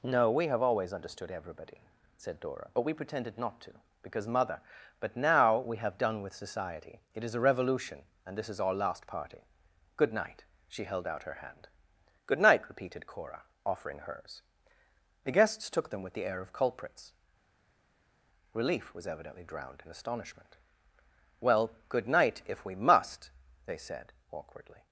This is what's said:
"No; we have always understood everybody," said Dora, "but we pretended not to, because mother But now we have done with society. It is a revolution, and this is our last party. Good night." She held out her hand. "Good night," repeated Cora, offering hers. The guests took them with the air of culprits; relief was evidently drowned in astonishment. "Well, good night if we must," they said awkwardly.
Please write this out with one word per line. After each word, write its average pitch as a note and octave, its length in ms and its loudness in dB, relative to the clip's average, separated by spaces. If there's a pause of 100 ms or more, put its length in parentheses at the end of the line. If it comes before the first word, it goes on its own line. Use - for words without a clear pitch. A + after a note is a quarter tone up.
"No; B2 280 4
we D#3+ 160 2
have B2 160 2
always G2+ 300 2
understood E2+ 360 -10
everybody," E2 500 -12 (380)
said E2 220 -8
Dora, - 340 -8
"but A#2+ 80 4
we D3 120 0
pretended C3 440 -6
not A2+ 240 -4
to, - 200 -20 (200)
because G#2 260 -4
mother A#2+ 340 2 (380)
But - 160 -6
now B2+ 440 6
we A#2 180 -4
have G#2 200 -4
done A2 240 0
with G2 120 -8
society. F#2 680 -8 (120)
It A2 100 -6
is A#2 120 -6
a A#2+ 40 0
revolution, B2+ 640 2 (200)
and F#2+ 140 -8
this G#2+ 120 -6
is G2 100 -6
our F#2+ 140 2
last G2 320 0
party. - 400 -10 (500)
Good B2+ 180 4
night." - 320 -6 (220)
She - 160 -8
held F2+ 240 -4
out D#2 160 -6
her - 180 -10
hand. - 280 -16 (580)
"Good - 100 2
night," F3 320 6
repeated - 380 -12
Cora, - 380 -12 (200)
offering D2+ 340 -4
hers. - 440 -12 (800)
The C3+ 80 -2
guests G3+ 400 2
took - 200 -2
them G2 140 -6
with F#2 100 -10
the F#2+ 120 -6
air F#2 160 -4
of F#2 100 -14
culprits; - 640 -4 (1400)
relief B2 400 -2
was F2+ 120 -10
evidently D#2+ 380 -10
drowned C#2+ 400 -12
in D#2+ 60 -18
astonishment. - 680 -10 (840)
"Well, A2+ 320 4 (180)
good A2+ 180 0
night D3 380 4
if - 180 -8
we F#2+ 100 -6
must," A#2 560 4 (360)
they F2 100 -6
said - 380 -12 (160)
awkwardly. - 500 -16 (100)